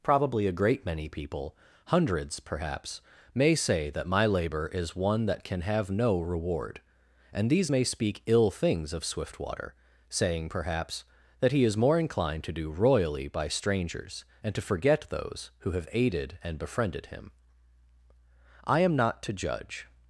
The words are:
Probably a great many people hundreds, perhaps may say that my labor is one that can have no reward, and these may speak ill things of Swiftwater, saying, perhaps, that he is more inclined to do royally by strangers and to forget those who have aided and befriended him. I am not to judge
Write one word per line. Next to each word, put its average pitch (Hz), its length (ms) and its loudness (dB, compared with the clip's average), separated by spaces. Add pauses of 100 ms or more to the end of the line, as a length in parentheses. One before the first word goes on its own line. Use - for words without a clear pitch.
Probably 135 440 4
a 92 40 4
great 98 340 2
many 78 240 -4
people 73 460 -8 (320)
hundreds, 90 520 2
perhaps - 600 -8 (320)
may 151 220 4
say 80 340 0
that 73 180 -6
my 98 180 4
labor 82 420 0
is 87 280 -4
one 104 300 0
that 98 180 -2
can 92 180 -4
have 104 280 -2
no 101 300 2
reward, 82 600 -4 (500)
and 110 180 0
these 175 220 2
may 131 140 4
speak - 420 -2
ill 113 240 6
things 85 420 0
of 82 140 -6
Swiftwater, - 720 -8 (320)
saying, 85 400 -2
perhaps, 82 560 -4 (360)
that 127 100 4
he 135 140 4
is 107 120 4
more 135 220 4
inclined 80 460 -2
to - 80 -8
do 78 180 -6
royally 80 560 2
by 76 220 -4
strangers - 760 -4 (200)
and 107 100 -4
to 113 80 -2
forget 135 480 2
those - 400 -8 (100)
who 92 120 -2
have 85 200 -2
aided 87 520 0
and 82 120 -4
befriended 80 500 -2
him. - 260 -14 (1300)
I 143 160 2
am 180 140 4
not 117 300 2
to - 80 -4
judge 82 540 -6 (240)